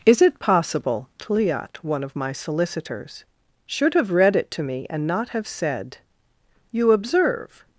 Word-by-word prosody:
Is 230 +5 +8
it 360 0 +6
possible 165 - +1
tliat 210 -8 -1
one 150 -3 -3
of 135 0 -10
my 135 -2 -4
solicitors 165 +5 -5 0.4
should 300 +3 +1
have 335 - +3
read 190 +3 +5
it - - +1
to 160 - -4
me 130 -2 -6
and 155 -1 -4
not 220 +9 -2
have 225 -2 -4
said," - - -5 0.7
You 230 -1 +4
observe. 355 - +1
190 Hz, 155 wpm, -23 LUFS, 150-230 Hz, 0.7 s, Is